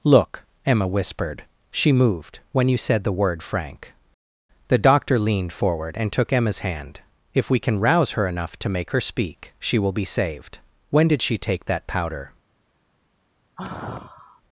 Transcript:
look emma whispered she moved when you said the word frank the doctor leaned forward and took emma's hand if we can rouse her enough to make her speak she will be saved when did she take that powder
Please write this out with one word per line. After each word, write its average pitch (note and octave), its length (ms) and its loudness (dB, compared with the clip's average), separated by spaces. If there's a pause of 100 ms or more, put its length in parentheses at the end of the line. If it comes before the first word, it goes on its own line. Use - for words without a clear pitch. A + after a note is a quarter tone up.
look C3 420 4 (200)
emma A2 220 2
whispered F2+ 560 -4 (260)
she - 220 2
moved A#2+ 480 2 (120)
when B2+ 180 2
you C3 80 2
said A2 260 0
the G#2+ 80 -2
word F2+ 320 0
frank - 500 -8 (720)
the C3 100 4
doctor C3+ 420 4
leaned G2+ 340 0
forward E2 440 -2
and A2 140 -4
took - 220 0
emma's A#2 260 0
hand D2+ 420 -8 (320)
if B2+ 160 0
we B2+ 100 4
can A2 200 0
rouse C3+ 320 2
her G#2 160 0
enough F2 320 -6
to A2 100 -4
make F#2 220 -4
her B2+ 100 0
speak - 580 -6
she - 180 -2
will G2 140 2
be G2 140 -2
saved - 540 -4 (300)
when D#3 180 4
did D#3 160 2
she A2 160 -2
take - 280 -4
that F2 200 -4
powder D#2 460 -6 (2250)